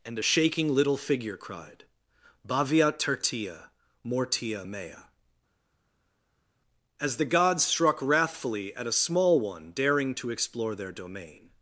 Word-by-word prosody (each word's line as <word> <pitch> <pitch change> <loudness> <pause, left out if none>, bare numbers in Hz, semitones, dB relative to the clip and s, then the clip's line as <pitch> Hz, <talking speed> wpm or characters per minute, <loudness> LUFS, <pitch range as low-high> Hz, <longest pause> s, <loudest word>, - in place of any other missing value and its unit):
And 115 0 -11
a 110 - -4
shaking 160 -1 +3
little 140 +1 +3
figure 125 -7 -3
cried: - - -15 0.6
"Baviat 150 +3 +2
tertia! 120 -6 -2 0.4
Mortia 120 -5 -2
mea..." 100 +1 -12 1.9
as 145 -4 -2
the 155 - 0
Gods 180 -1 +4
struck 160 -2 +3
wrathfully 145 -9 -1
at 125 -1 -8
a 115 - -5
small 175 +7 +4
one 85 -7 -8
daring 135 +2 +1
to 125 -1 -7
explore 115 -1 -3
their 95 -2 -9
domain. 90 -5 -15
130 Hz, 125 wpm, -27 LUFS, 105-150 Hz, 1.9 s, Gods